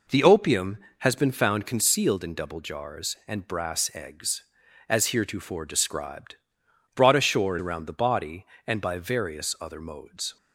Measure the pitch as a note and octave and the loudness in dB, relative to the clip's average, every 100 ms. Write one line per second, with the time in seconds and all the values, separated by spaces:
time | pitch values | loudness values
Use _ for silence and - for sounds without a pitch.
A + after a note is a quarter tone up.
0 | _ C#3 D3 G#3+ G3 G#2 F#2 G#2+ - _ | _ 6 8 8 6 2 0 -8 -14 _
1 | C3 B2+ C#3 B2+ A2 G#2 G2 A2+ - - | 0 2 0 2 2 2 -2 0 2 2
2 | F#3+ F#2+ E2+ E2 D2+ D#2+ D#2 D2 D2 D2+ | 2 0 -2 -8 -8 -10 -10 -10 -10 -10
3 | - - - G#2+ F#2 F2 E2 D#2+ - E2+ | -10 -10 -8 -10 -6 -6 -4 -2 -4 -6
4 | C#2 D2 - - _ _ _ - - A2+ | -14 -6 -4 -4 _ _ _ -20 -2 0
5 | - A#2+ G#2 G2 - F2 D#2 - - D#2 | 2 0 -2 -6 -8 -8 -4 -2 0 -4
6 | C#2+ C#2 - - _ _ _ _ _ - | -8 -12 -18 -20 _ _ _ _ _ 4
7 | B2+ C#3 - B2+ G2 F2 F2 E2 E2 D#2 | 6 6 2 0 0 -2 -4 -6 -8 -2
8 | B2 A2+ D#2 E2+ _ - - A2 F2+ F2+ | 0 0 -4 -12 _ -16 -6 -4 -2 -4
9 | F2 B2 F#2 D2+ D2 - E2 D#2 D#2+ D2+ | -2 -2 -2 -6 -8 -8 -10 -10 -12 -14
10 | - - - - _ | -16 -12 -12 -12 _